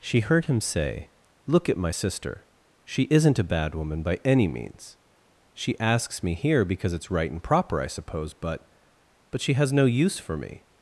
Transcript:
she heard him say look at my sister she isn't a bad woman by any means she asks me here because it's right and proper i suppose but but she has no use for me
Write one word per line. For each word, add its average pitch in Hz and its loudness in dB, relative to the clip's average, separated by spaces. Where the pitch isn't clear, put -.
she - 2
heard 160 2
him 123 2
say 67 -4
look 165 2
at - 2
my 87 0
sister - -6
she - -2
isn't 156 6
a 90 -2
bad 78 0
woman 78 -4
by 87 -2
any 131 4
means 58 -8
she - -4
asks 113 0
me 85 0
here 139 2
because 92 0
it's - -8
right 80 0
and 85 -8
proper 147 0
i 65 -4
suppose - -8
but - -8
but 131 -4
she 143 0
has 135 2
no 139 4
use 135 2
for - -6
me - -12